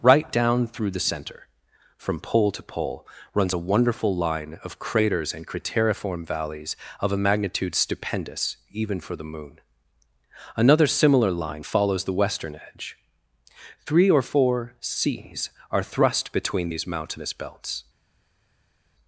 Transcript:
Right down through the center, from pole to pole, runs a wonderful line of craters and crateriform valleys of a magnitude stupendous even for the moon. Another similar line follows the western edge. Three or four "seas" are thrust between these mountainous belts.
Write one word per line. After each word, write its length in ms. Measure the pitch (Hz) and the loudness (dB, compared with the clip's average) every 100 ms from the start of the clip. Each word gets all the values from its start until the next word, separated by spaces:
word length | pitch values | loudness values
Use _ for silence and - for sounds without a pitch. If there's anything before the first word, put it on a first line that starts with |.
Right 280 | 120 143 - | 8 6 4
down 340 | 120 120 123 | 0 2 2
through 240 | 117 - 104 | 0 -2 -4
the 80 | 92 | -2
center, 480 | - 80 71 - - _ _ _ _ | -4 -4 -10 -16 -20 _ _ _ _
from 240 | _ - 82 | _ -4 -4
pole 320 | - 117 104 | 0 2 2
to 100 | - | -2
pole, 420 | - - 73 65 - - - | -10 -6 -6 -6 -14 -20 -4
runs 180 | 101 95 | 0 0
a 160 | 87 87 | 0 2
wonderful 480 | 107 120 113 107 | 4 4 0 -2
line 460 | 90 82 80 76 80 | 0 0 -2 -6 -12
of 160 | 87 - | -12 -10
craters 560 | - 113 110 90 78 | -2 0 2 0 -4
and 100 | 80 | -8
crateriform 800 | 82 87 - 117 113 101 101 85 | -8 -8 -2 0 2 0 -4 -6
valleys 520 | 82 80 78 76 76 - - - | -4 -4 -4 -6 -10 -12 -16 -4
of 100 | 101 | -2
a 60 | 98 | 2
magnitude 580 | 101 104 98 - 92 | 2 2 0 -2 -4
stupendous 800 | - - 85 - 98 76 71 - - _ | -2 -4 -4 -4 -4 -4 -6 -8 -8 _
even 300 | 107 107 95 | -6 -2 -4
for 160 | - 82 | -4 -8
the 80 | |
moon. 340 | 78 78 73 76 _ _ _ _ _ _ _ - - - | -8 -10 -12 -16 _ _ _ _ _ _ _ -20 -10 4
Another 300 | 120 151 151 | 6 6 4
similar 460 | - 147 135 104 | 4 6 6 4
line 320 | 85 80 76 | 0 -4 -6
follows 400 | 73 104 101 95 | -2 0 2 0
the 100 | - | -2
western 460 | 92 101 - 80 76 - | 0 0 0 -8 -12 -18
edge. 260 | - - - _ _ _ _ _ - - - | -16 -16 -16 _ _ _ _ _ -20 -20 -18
Three 280 | - 156 196 | 2 4 6
or 100 | 151 | 4
four 540 | 123 143 127 123 120 _ | 4 2 2 2 -4 _
"seas" 680 | - - 156 117 87 82 - _ - | -10 -4 -4 -4 -10 -10 -10 _ -2
are 120 | 101 | -2
thrust 480 | 92 - 131 - - | 0 2 2 2 -2
between 380 | 98 - 95 87 | -4 -2 -2 -2
these 220 | 82 - | -4 -6
mountainous 440 | 82 78 - 73 | -6 -6 -10 -10
belts. 520 | - - - - - _ _ _ _ _ _ _ _ _ _ _ _ | -8 -12 -12 -12 -12 _ _ _ _ _ _ _ _ _ _ _ _